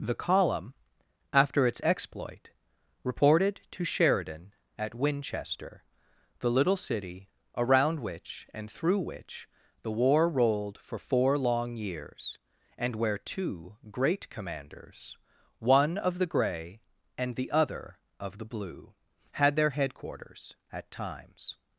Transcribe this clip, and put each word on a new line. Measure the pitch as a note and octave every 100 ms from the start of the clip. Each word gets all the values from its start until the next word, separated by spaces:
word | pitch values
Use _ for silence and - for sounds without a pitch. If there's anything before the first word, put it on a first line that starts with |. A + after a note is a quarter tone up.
The | A2
column, | A#2 - F#3+ E3 F2 G2 - _ _ _ _ _
after | C#3 C#3+ D3 B2+
its | -
exploit, | D#3 F#3 - G2 E2+ E2 - _ _ _ _ _
reported | B2+ - D3 E3 G3 G3+ _
to | -
Sheridan | F3 - D#3+ A2 D#2+ D#2 F#2+ _ _
at | - A2
Winchester, | A#2 C#3+ C#3+ C#3 E2 C#2+ - D2+ - _ _ _ _ _ _
the | B2
little | A#2+ D3
city | F#3+ - A2 F#2+ F#2 G2 _ _
around | - A#2+ C3 D3 D#3+
which | A2 F2 - - -
and | - G#2+
through | - E3 G3+
which | A2+ D2 - - - _ _ _
the | A2+
war | A2 B2+ D3+ E3+
rolled | C#3+ A#2+ G#2 G#2 G2+
for | - A2
four | - B2+ C3 C#3+
long | B2+ A#2+ A#2+
years, | A#2 G#2 E2+ D2 - - - _ _ _ -
and | B2
where | A2+ A2 G#2
two | - - F3 F2+ E2+ G#2+ A2
great | A#2+ C3+ G3 -
commanders, | - F#2 D#2 D2 D2+ D2 - - - _ _ _ _
one | A#2 C3+ D3+ F3+
of | F#3 F3
the | F3+
gray | C#3 G#2+ E2+ E2 G#2 _ _ _
and | - B2+
the | A#2+ C3
other | D3+ D#3 D#2 - - _ _
of | G2 G2
the |
blue, | A2 A2 F#2+ D2 F2 _ _ _ _
had | - C#3+ D3
their | D3+
headquarters | C3 C3+ - D#2+ C#2+ - - - - _
at | F2 -
times. | - G2+ D2 - - - - _